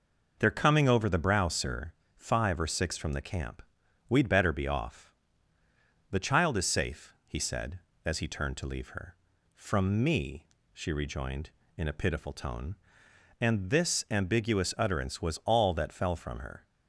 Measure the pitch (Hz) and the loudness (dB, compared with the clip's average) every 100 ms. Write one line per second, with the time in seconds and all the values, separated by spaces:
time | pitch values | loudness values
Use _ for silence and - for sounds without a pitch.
0 | _ _ _ _ 110 - 151 151 139 120 | _ _ _ _ 2 4 4 6 6 6
1 | 104 85 87 104 87 - 67 60 85 _ | 4 2 4 2 2 0 -4 -6 -8 _
2 | _ _ - 113 107 82 80 - 87 - | _ _ 0 2 2 2 0 0 -2 -2
3 | 82 71 - 90 60 - - _ _ _ | -4 -4 -4 -6 -6 -10 -20 _ _ _
4 | _ 127 113 95 87 71 69 69 55 - | _ 2 6 6 4 2 -2 -2 -4 -12
5 | - _ _ _ _ _ _ _ _ _ | -20 _ _ _ _ _ _ _ _ _
6 | _ 98 - 139 175 110 - - 64 69 | _ -4 2 2 2 0 0 0 -2 -6
7 | - _ _ 78 - 62 58 87 _ _ | -18 _ _ -6 -4 -6 -6 -10 _ _
8 | 82 78 76 - 71 67 69 65 64 - | -6 -4 -6 -4 -4 -4 -6 -8 -10 -12
9 | 87 _ _ _ _ _ - 104 95 104 | -14 _ _ _ _ _ -2 2 2 2
10 | 139 135 69 71 _ _ _ - - 73 | 2 0 -2 -10 _ _ _ -10 -4 -2
11 | 71 - 65 69 78 _ _ - 76 - | -4 -4 -6 -6 -10 _ _ -6 -6 -2
12 | 95 78 - - 71 58 71 101 _ _ | -2 -2 -8 -10 -8 -8 -8 -10 _ _
13 | - - _ _ 117 110 92 151 175 - | -20 -20 _ _ 0 0 2 0 2 -4
14 | - 104 90 117 107 101 90 - 110 80 | -2 -2 2 0 2 0 0 -2 0 0
15 | 65 - 82 80 - 117 101 80 73 - | -4 -4 -4 -4 0 2 2 0 -4 -2
16 | 90 85 - 58 53 50 _ _ | -4 -2 -6 -10 -12 -14 _ _